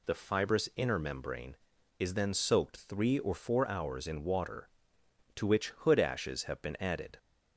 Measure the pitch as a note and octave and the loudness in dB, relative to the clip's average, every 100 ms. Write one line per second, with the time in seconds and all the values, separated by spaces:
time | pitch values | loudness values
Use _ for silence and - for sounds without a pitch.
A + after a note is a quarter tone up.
0 | - F#2+ - F#2+ G2+ G#2+ - - B2 G2+ | -2 -4 0 0 4 2 2 -2 0 0
1 | D2 C2+ C2+ B1+ B1 D2+ _ _ _ _ | -2 -4 -6 -8 -10 -16 _ _ _ _
2 | F#2 G2 G2+ F#2+ - A2 - - - G2+ | -2 0 0 0 4 4 4 -8 -10 0
3 | A#2 C#3 G#2 F2+ - A#2+ B2 G2 D2+ C2 | 2 2 0 -4 0 0 0 -2 -4 -4
4 | E2+ D#2 D#2 F#2 E2+ A1+ - _ _ _ | -6 -4 -2 -2 -2 -8 -14 _ _ _
5 | _ _ _ - G2+ G#2+ - - D#3+ C#3+ | _ _ _ -4 2 2 2 -2 4 6
6 | D2+ B1+ - C2+ - D2+ D#2+ D2+ F#2 E2 | 4 -2 -6 -6 -6 -6 -6 -4 -4 -4
7 | G#1+ - _ _ _ | -6 -16 _ _ _